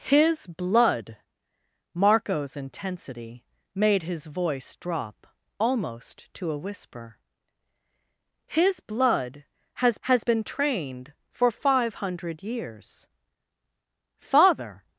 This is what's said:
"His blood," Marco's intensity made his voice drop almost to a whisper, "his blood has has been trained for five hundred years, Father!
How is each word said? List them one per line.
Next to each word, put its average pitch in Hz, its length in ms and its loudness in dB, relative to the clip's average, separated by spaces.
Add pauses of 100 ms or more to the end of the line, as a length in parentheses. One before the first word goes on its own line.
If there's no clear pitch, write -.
"His 311 440 4
blood," 180 680 0 (760)
Marco's 185 640 2
intensity 131 880 -8 (280)
made 202 300 2
his 160 220 -4
voice 156 500 -4
drop 143 520 -6 (320)
almost 202 760 -2
to 165 180 -4
a 151 60 -2
whisper, 131 640 -10 (1300)
"his 359 340 2
blood 165 680 -2 (300)
has 240 260 2
has 254 220 2
been 233 220 2
trained 151 680 -4 (180)
for 240 200 2
five 254 440 2
hundred 175 480 -6
years, 175 640 -8 (1080)
Father! 175 720 2 (140)